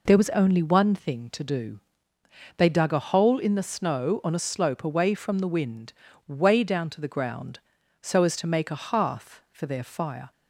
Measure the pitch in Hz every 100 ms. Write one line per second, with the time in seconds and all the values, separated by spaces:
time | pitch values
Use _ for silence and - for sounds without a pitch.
0 | - 196 214 - 190 180 160 180 208 196
1 | - 120 120 - 139 135 110 107 _ _
2 | _ _ _ - - - 170 165 156 151
3 | - 190 214 254 214 202 185 - 180 135
4 | 131 220 175 165 - - 165 127 160 156
5 | 185 208 - 196 185 170 131 113 113 _
6 | - _ - 139 185 226 196 185 160 -
7 | 147 - 123 120 127 127 _ _ _ _
8 | - 185 175 - 170 160 156 151 - 226
9 | 156 127 - - _ _ 143 131 127 -
10 | 160 127 131 _